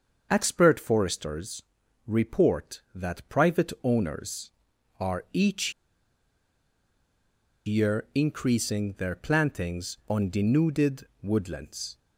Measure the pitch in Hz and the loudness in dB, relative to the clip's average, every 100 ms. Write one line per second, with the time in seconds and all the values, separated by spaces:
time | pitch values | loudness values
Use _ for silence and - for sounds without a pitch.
0 | _ _ _ 202 - - 170 147 - 113 | _ _ _ 0 0 6 6 6 2 2
1 | 90 - 76 76 101 - _ _ _ _ | 2 -4 -8 -8 -10 -14 _ _ _ _
2 | - 113 110 - 156 78 - - _ 92 | -2 0 0 4 4 4 -6 -20 _ -8
3 | 90 87 - 139 170 165 165 - 127 120 | -8 -8 -4 2 2 2 -2 -4 0 0
4 | 87 67 - - - _ _ _ _ _ | 0 -6 -10 -12 -14 _ _ _ _ _
5 | 95 90 - 175 202 190 - - _ _ | -4 -4 -4 0 0 0 -6 -8 _ _
6 | _ _ _ _ _ _ _ _ _ _ | _ _ _ _ _ _ _ _ _ _
7 | _ _ _ _ _ _ - 107 107 107 | _ _ _ _ _ _ -2 2 2 0
8 | - 139 151 - 131 117 - 104 101 98 | -2 0 0 0 0 0 0 -2 -4 -4
9 | 92 87 - 151 151 - 87 87 92 - | -6 -6 0 0 0 -2 -6 -6 -10 -14
10 | _ 107 98 101 104 143 165 147 143 135 | _ -2 0 0 2 2 2 2 0 -2
11 | - _ 95 110 87 73 76 - - - | -18 _ -2 -2 -2 -10 -12 -12 -12 -14
12 | _ | _